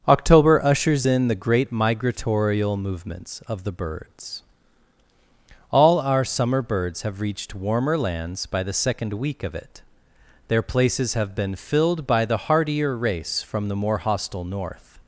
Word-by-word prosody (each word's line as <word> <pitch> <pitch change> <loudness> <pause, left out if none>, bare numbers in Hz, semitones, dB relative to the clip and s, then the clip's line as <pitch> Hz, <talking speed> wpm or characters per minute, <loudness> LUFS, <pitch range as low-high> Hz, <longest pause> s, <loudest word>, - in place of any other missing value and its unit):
October 155 +1 +7
ushers 140 -1 +3
in 130 -1 +3
the 115 - +1
great 115 +6 0
migratorial 110 -2 0
movements 90 -3 -8
of 105 -5 -7
the 105 - -5
birds. 80 -3 -10 1.3
All 155 +5 +7
our 135 -1 +1
summer 130 +1 0
birds 90 -6 -4
have 100 -2 -6
reached 105 0 -6
warmer 115 +11 -1
lands 85 - -4
by 95 -1 -3
the 100 +1 -6
second 115 -2 -1
week 135 +7 -5
of - - -6
it; - - -15 0.6
their 115 0 +1
places 125 -1 0
have 105 -3 -3
been 95 -2 -4
filled 155 - 0
by 115 -2 +3
the 115 -1 0
hardier 150 -3 0
race 85 -9 -2
from 105 -1 -4
the 100 - -4
more 105 +1 -1
hostile 100 -3 -4
north. 95 -1 -8
110 Hz, 150 wpm, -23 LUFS, 100-130 Hz, 1.3 s, October